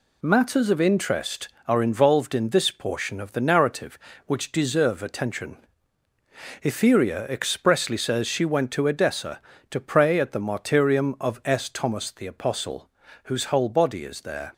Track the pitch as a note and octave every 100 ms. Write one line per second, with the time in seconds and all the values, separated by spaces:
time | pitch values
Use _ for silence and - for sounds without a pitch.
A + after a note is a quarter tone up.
0 | _ _ D3 A3 B3 C4+ G#3+ D#3+ F3 G3+
1 | - F2 - - - _ - A#2 A#2 A2
2 | C#3 D3+ B2+ B2 A2+ F#3 - - G2 E2+
3 | - G2 G2+ A#2+ C3 E3+ C#3 - D#2+ -
4 | - - - C#3 - D#3+ C#3 D3+ C#3+ F#2
5 | G2+ - B2+ - - - _ _ _ _
6 | _ _ _ - - - D3+ - A3+ A#3+
7 | A2+ E2 B2+ C3 - - F#3 F3 - A2+
8 | - A#2 A2+ - E3 D3 C3 - C#3+ D3+
9 | E3+ - - C#2+ _ - _ B2 - D#3
10 | D3+ E3+ C#3 G#2+ G#2 G2+ - D3 C#3 C#3
11 | C#3 B2+ B2+ A2+ - C3 - - C3 G#2+
12 | - - F#2+ - B2+ A2 - C2 _ _
13 | - - - B2+ - C#3 A#2+ A#2+ E3 G2
14 | C#2 - F2+ D2 D2